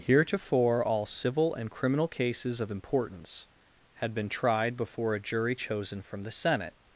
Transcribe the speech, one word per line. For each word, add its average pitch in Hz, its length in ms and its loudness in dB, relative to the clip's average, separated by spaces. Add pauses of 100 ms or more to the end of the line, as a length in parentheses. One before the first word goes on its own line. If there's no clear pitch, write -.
Heretofore 127 800 4
all 107 220 0
civil 156 480 0
and 113 160 -6
criminal 143 380 0
cases 123 520 -2
of 104 120 -2
importance 98 760 -4 (560)
had 113 140 -4
been 107 140 -2
tried 113 460 2
before 117 380 -2
a 104 60 0
jury 113 340 0
chosen 104 480 -4
from 98 220 -10
the 107 80 -8
Senate. 104 420 -2 (220)